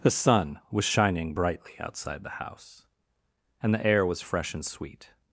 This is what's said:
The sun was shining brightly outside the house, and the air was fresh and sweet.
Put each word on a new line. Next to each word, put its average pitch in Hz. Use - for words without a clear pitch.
The 135
sun 78
was 113
shining 82
brightly 87
outside 73
the 71
house, -
and 110
the 110
air 104
was 87
fresh -
and 80
sweet. -